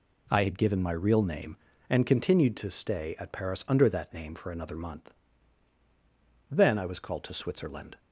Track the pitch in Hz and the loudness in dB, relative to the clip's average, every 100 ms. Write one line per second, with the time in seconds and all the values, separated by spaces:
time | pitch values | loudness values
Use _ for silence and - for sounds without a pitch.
0 | _ _ _ 104 98 90 110 98 90 85 | _ _ _ 2 2 2 2 2 0 0
1 | 98 110 98 - - 80 _ _ _ 127 | 2 4 2 -4 -10 -14 _ _ _ 0
2 | 123 127 - 185 131 104 98 - - 92 | 4 2 4 4 4 0 -6 -4 -2 -4
3 | 78 - 92 - 95 95 - 135 123 90 | -4 -8 -10 -6 -4 -4 0 4 4 2
4 | 76 82 80 82 90 85 76 78 82 76 | -6 -10 -10 -10 -8 -8 -8 -8 -10 -12
5 | - _ _ _ _ _ _ _ _ _ | -18 _ _ _ _ _ _ _ _ _
6 | _ _ _ _ _ 147 175 107 90 92 | _ _ _ _ _ 4 4 4 -2 -6
7 | - 80 - - - - 78 69 73 - | -6 -6 -6 -6 -6 -6 -8 -10 -14 -20
8 | _ | _